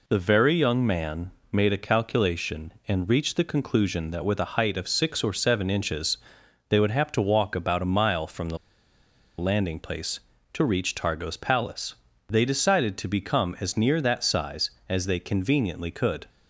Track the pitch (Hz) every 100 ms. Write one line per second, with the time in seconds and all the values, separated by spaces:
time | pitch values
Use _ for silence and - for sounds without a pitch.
0 | _ 104 92 107 131 170 131 123 120 90
1 | 78 80 92 - _ 101 101 98 - 113
2 | 113 123 95 87 - 80 82 - - 92
3 | 92 127 - - 170 147 - 113 98 87
4 | 80 90 92 101 92 - 110 92 90 -
5 | 160 - 110 - 123 113 95 98 - 78
6 | - - - - _ _ _ 104 104 123
7 | 151 - 98 107 98 92 87 90 92 98
8 | 107 85 80 - 85 82 _ _ _ _
9 | _ _ _ - 92 104 92 80 - 80
10 | 80 - _ _ _ - 147 92 95 -
11 | 85 80 82 - - 127 113 - - -
12 | _ _ _ 110 123 135 - 190 113 95
13 | 95 101 - 139 90 - 95 - 117 160
14 | 127 120 - 92 73 76 - _ - 92
15 | 95 90 - 101 92 147 101 80 85 -
16 | 117 76 - _